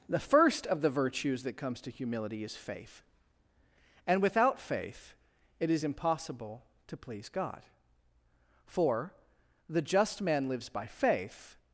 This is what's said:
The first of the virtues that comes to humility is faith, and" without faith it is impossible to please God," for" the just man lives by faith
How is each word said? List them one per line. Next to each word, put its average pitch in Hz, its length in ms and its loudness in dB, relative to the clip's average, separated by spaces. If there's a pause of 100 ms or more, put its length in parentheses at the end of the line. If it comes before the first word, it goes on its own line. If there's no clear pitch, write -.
The 170 100 0
first - 480 4
of 165 140 0
the 156 80 4
virtues 131 540 0
that 131 140 -6
comes 127 240 -6
to 127 100 -10
humility 113 520 -4
is 107 120 -8
faith, - 480 -12 (1040)
and" 190 200 4
without 226 320 4
faith - 540 -6 (460)
it 160 100 0
is 156 160 2
impossible 135 800 -4 (240)
to 127 100 -12
please 104 320 -12
God," - 360 -6 (1000)
for" 147 480 0 (560)
the 160 120 2
just 190 400 2
man 147 260 0
lives 127 220 -4
by 107 160 -6
faith - 720 -2 (160)